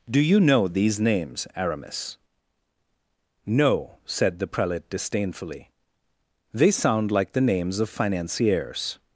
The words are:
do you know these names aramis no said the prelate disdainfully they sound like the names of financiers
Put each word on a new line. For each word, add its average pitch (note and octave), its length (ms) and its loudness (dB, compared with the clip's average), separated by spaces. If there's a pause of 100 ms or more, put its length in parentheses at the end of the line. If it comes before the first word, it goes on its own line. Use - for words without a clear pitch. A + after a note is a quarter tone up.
do A#2+ 100 2
you E3 200 4
know C#3 280 4
these G2+ 320 2
names F#2+ 560 -2
aramis D#2 600 -6 (1300)
no A2 580 0
said F2+ 360 -2
the F#2 80 -2
prelate F2+ 420 -4
disdainfully F#2 800 -6 (800)
they D3 200 4
sound A2 400 0
like G2 220 0
the C3 140 2
names F#2 320 0
of A2 80 -2
financiers F2+ 1080 -2 (180)